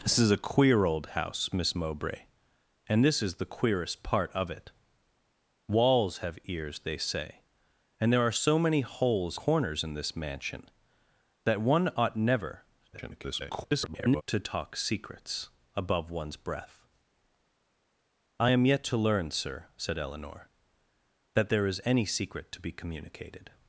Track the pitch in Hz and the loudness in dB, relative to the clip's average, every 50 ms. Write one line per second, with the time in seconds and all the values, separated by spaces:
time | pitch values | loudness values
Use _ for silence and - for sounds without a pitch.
0 | - - - 131 117 107 101 95 - - - - 139 135 123 107 95 85 80 78 | 0 2 4 6 6 6 6 4 2 0 4 6 6 8 8 6 6 4 2 0
1 | 73 - - 85 80 82 - - - - - 92 82 - - 87 82 80 78 78 | -4 -4 -4 -4 -4 -4 -4 -6 -4 -2 -2 -2 -2 -2 -2 -2 -4 -4 -4 -4
2 | 82 82 - - - _ _ _ _ _ _ _ _ _ _ _ _ - 107 110 | -6 -6 -6 -8 -16 _ _ _ _ _ _ _ _ _ _ _ _ 0 4 4
3 | 127 151 147 - 113 95 85 - 92 - - - - 117 101 90 82 - - _ | 4 4 4 2 -2 -4 -4 -6 -8 -8 -4 -2 0 0 2 0 -2 -6 -8 _
4 | - - - 104 87 - - 95 92 85 82 - - - _ _ _ _ _ _ | -4 -2 0 0 0 -2 -2 -4 -4 -4 -6 -12 -14 -20 _ _ _ _ _ _
5 | _ _ _ _ _ _ _ _ _ _ _ _ _ - 101 113 120 131 131 123 | _ _ _ _ _ _ _ _ _ _ _ _ _ 0 2 4 4 6 4 4
6 | 107 92 - - - 87 82 - _ - 90 80 78 73 - - _ 80 78 73 | 4 0 -2 -4 -6 -6 -8 -8 _ -6 -6 -4 -4 -6 -8 -6 _ -6 -4 -4
7 | - - - 80 76 - - - _ _ _ _ _ _ _ _ _ _ _ _ | -4 -4 -4 -4 -6 -8 -14 -20 _ _ _ _ _ _ _ _ _ _ _ _
8 | 110 117 123 123 120 117 110 - - 151 151 160 165 160 160 147 123 - - - | 2 2 4 4 2 2 0 2 2 2 2 4 2 2 2 0 0 -2 -2 0
9 | 127 127 113 98 90 85 82 - - 147 156 160 127 82 78 76 - 80 73 76 | 2 2 2 2 0 -2 -6 -4 -2 0 0 2 0 -2 -4 -4 -6 -4 -6 -6
10 | 73 - - 82 78 73 69 69 - - - - - - _ _ _ _ _ _ | -6 -6 -6 -6 -6 -6 -6 -8 -8 -10 -10 -10 -14 -18 _ _ _ _ _ _
11 | _ _ _ _ _ _ _ _ _ 117 110 101 110 120 143 170 185 170 - - | _ _ _ _ _ _ _ _ _ 0 0 2 2 2 4 4 2 0 2 0
12 | 120 107 - 107 110 117 131 113 90 67 50 - _ _ _ _ _ _ - - | 0 0 2 0 2 2 2 2 0 -6 -10 -12 _ _ _ _ _ _ -16 -14
13 | - - - _ - 67 - - 69 - - - - _ 147 139 - - 80 - | -14 -14 -14 _ -8 -8 -6 -6 -8 -8 -8 -10 -2 _ -2 -2 -2 -6 -8 0
14 | - 120 139 147 - - - 107 - - - 87 76 - - - - - 110 - | 2 2 2 2 0 -2 -4 -4 -4 -2 -4 -4 -6 -6 -10 -8 -4 -4 -4 -6
15 | - - - - _ - - - - - _ _ _ _ _ 101 92 92 95 87 | -6 -12 -18 -16 _ -12 -10 -10 -10 -14 _ _ _ _ _ -6 0 0 0 0
16 | 80 82 85 82 76 73 71 - _ 82 76 65 - - - _ _ _ _ _ | 0 -2 -6 -6 -6 -6 -10 -10 _ -8 -8 -8 -8 -14 -20 _ _ _ _ _
17 | _ _ _ _ _ _ _ _ _ _ _ _ _ _ _ _ _ _ _ _ | _ _ _ _ _ _ _ _ _ _ _ _ _ _ _ _ _ _ _ _
18 | _ _ _ _ _ _ _ - 117 123 127 123 123 131 139 135 - - 127 113 | _ _ _ _ _ _ _ 0 2 4 6 6 6 4 4 2 0 -2 0 2
19 | 107 110 107 98 85 76 - - - 73 65 - - _ _ - - - 82 80 | 2 2 2 2 0 -2 -4 -6 -6 -6 -8 -10 -14 _ _ -10 -6 -6 -4 -4
20 | 73 69 71 76 73 76 80 - - _ _ _ _ _ _ _ _ _ _ _ | -4 -6 -8 -10 -10 -12 -14 -16 -18 _ _ _ _ _ _ _ _ _ _ _
21 | _ _ _ _ _ _ _ 110 107 - 110 104 101 98 92 - - 120 127 127 | _ _ _ _ _ _ _ 2 2 4 2 2 4 2 0 -2 0 2 4 4
22 | 107 - - - 98 - - 78 73 _ - - - 85 - - - 85 80 73 | 2 0 -2 -4 -4 -4 -6 -12 -10 _ -16 -8 -8 -8 -8 -6 -8 -6 -6 -6
23 | 85 85 - - - - - - - - _ _ _ | -10 -12 -12 -14 -14 -14 -14 -18 -18 -20 _ _ _